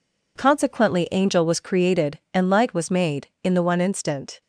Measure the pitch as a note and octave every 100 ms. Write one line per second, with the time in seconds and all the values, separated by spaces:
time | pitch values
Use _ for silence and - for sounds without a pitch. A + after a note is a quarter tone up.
0 | _ _ _ - C4 D4 C4+ - G#3 F3+
1 | E3+ F#3+ F#3+ F#3 E3 E3 - F#3 F3+ F#3
2 | D3 D3+ _ F#3 F#3 G3 B3 E3+ - F3+
3 | F3 C#3+ - _ F#3 F3+ F3 F3 F3+ G3
4 | - C#3+ C3 -